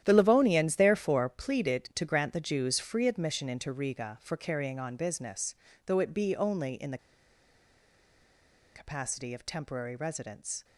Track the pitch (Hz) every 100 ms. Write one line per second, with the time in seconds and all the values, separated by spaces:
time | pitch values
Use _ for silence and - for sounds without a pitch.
0 | - 208 202 247 262 165 156 - 196 208
1 | - 139 127 - - 269 156 127 - -
2 | 160 151 147 170 156 147 127 - - 226
3 | 247 208 160 - 135 123 147 131 139 120
4 | 110 110 - 160 - 151 139 131 127 123
5 | 175 160 123 98 - - - - - 190
6 | 185 180 202 - 208 196 135 127 143 131
7 | _ _ _ _ _ _ _ _ _ _
8 | _ _ _ _ _ _ _ - - 147
9 | 127 - 123 120 - 165 143 127 123 123
10 | 156 156 117 104 - - _